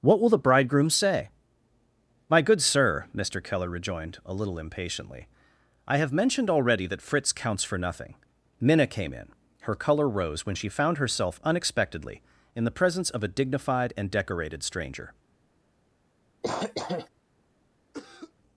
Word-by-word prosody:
What 210 - +7
will 235 +2 +5
the 220 -3 +5
bridegroom 135 +3 +5
say?" 195 - +3 1.0
"My 165 +1 +7
good 220 +4 +5
sir," 135 - +4
Mister - - -4
Keller 90 -3 -4
rejoined 85 0 -7
a 95 - -9
little 95 -3 -5
impatiently, 80 +2 -9 0.6
"I 140 - +2
have 155 -1 +1
mentioned 250 - +2
already 120 - +3
that - - -7
Fritz - - +2
counts - - -2
for - - -4
nothing." 90 -1 -7 0.4
Minna 145 +2 +5
came 100 - -7
in. - - -16 0.3
Her - - -4
color 150 -1 +2
rose 90 - -3
when 100 - -5
she 105 +4 -5
found 150 - 0
herself 90 - -1
unexpectedly 160 +2 -2 0.3
in 115 - -3
the 115 - -2
presence 185 -1 +2
of 125 -3 -6
a - - 0
dignified 130 -2 -1
and 100 -1 -5
decorated 95 -5 -4
stranger. 70 +2 -7
120 Hz, 140 wpm, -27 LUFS, 90-150 Hz, 1.0 s, What